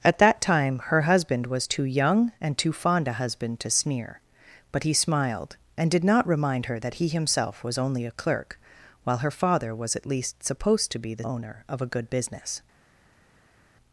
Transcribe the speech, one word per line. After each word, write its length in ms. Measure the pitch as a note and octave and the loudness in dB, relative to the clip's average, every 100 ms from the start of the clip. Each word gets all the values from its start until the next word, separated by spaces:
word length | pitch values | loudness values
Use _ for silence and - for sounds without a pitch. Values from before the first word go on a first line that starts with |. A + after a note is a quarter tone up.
At 140 | E3+ - | 4 6
that 240 | G#3 - | 6 6
time 380 | - E3 C3+ B2+ | 2 2 2 -2
her 160 | - D#3+ | 0 2
husband 460 | D3+ F#3 D#3+ B2 B2 | 4 4 4 -2 0
was 200 | B2+ - | -4 -2
too 160 | - | -2
young 480 | C3+ C3 C#3 G#3 A#3 _ | 0 2 4 4 2 _
and 160 | D#3 C#3 | -4 0
too 160 | E3 | -2
fond 340 | - F3 F3 C3+ | 0 2 2 0
a 60 | |
husband 460 | A2+ B2 - A#2 A#2 | -2 -4 -2 -6 -4
to 100 | A2+ | 0
sneer, 520 | - D3 C3 A2 - _ _ - - _ | 0 0 -4 -6 -14 _ _ -20 -20 _
but 120 | C#3+ | -2
he 100 | D#3 | 0
smiled, 640 | D3 - D3 C3+ G#2 D#2+ - _ - | 0 2 0 0 -4 -8 -16 _ -2
and 140 | D#3+ | 0
did 120 | F3 | 2
not 240 | F#3 A#3 - | 4 4 2
remind 380 | D3+ C#3+ C3 | 0 0 -2
her 140 | A#2+ A#2 | -2 -4
that 160 | A#2+ | -6
he 140 | - E3+ | -2 -2
himself 540 | E3 D3+ - A2 - | 0 0 0 -2 -4
was 160 | A#2+ A#2+ | -6 -2
only 280 | C3 B2+ A#2 | -2 -2 -6
a 60 | |
clerk, 460 | - E3 B2+ - - - - - _ | -6 -2 -4 -6 -18 -20 -20 -20 _
while 140 | - B2 | -4 -2
her 120 | C#3+ | -2
father 440 | - F3+ F3 A2+ | 0 0 2 -2
was 220 | A2+ A#2 - | -6 -4 -6
at 100 | - | -2
least 380 | C3+ A#2+ - | -4 -4 -8
supposed 460 | - C3+ G3+ A3 - | -8 -2 0 2 0
to 60 | - | -6
be 160 | A2+ | -8
the 100 | A2+ A2+ | -6 -6
owner 400 | B2 A2 A2 - | -6 -8 -14 -10
of 140 | C3+ | -6
a 40 | B2+ | -4
good 240 | B2 A2+ | -4 -2
business. 520 | B2+ B2 G2 - - _ _ _ _ _ _ _ _ _ _ _ _ _ | -4 -4 -10 -10 -12 _ _ _ _ _ _ _ _ _ _ _ _ _